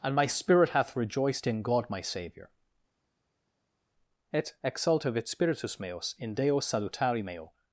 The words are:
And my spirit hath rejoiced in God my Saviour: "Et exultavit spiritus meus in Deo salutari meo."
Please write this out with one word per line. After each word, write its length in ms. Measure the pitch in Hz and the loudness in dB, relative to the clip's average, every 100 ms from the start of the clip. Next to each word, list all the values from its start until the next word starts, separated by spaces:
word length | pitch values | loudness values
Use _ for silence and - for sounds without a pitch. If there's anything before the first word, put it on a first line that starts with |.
And 120 | 135 | 2
my 100 | 139 | 2
spirit 440 | 139 - - 180 165 | 2 0 4 6 6
hath 280 | 143 127 | 4 0
rejoiced 500 | 127 113 135 139 131 | -2 -2 0 0 0
in 160 | 120 110 | -2 -2
God 280 | 113 120 117 | 2 0 0
my 120 | 98 | -6
Saviour: 500 | - 92 85 - 90 _ _ _ _ _ _ _ _ _ _ _ _ _ _ _ _ _ _ | -6 -6 -8 -12 -20 _ _ _ _ _ _ _ _ _ _ _ _ _ _ _ _ _ _
"Et 220 | 151 - _ | -4 -4 _
exultavit 640 | 135 - 165 156 139 117 - | -6 -2 0 2 2 -2 -4
spiritus 540 | - 170 156 110 - | 0 0 0 -4 -8
meus 340 | 95 87 - - | -8 -6 -8 -8
in 160 | 113 | -6
Deo 260 | 104 139 139 | 0 2 2
salutari 640 | - 113 101 - 127 117 | 0 -2 -4 -2 0 0
meo." 300 | 95 85 80 _ _ | -4 -10 -14 _ _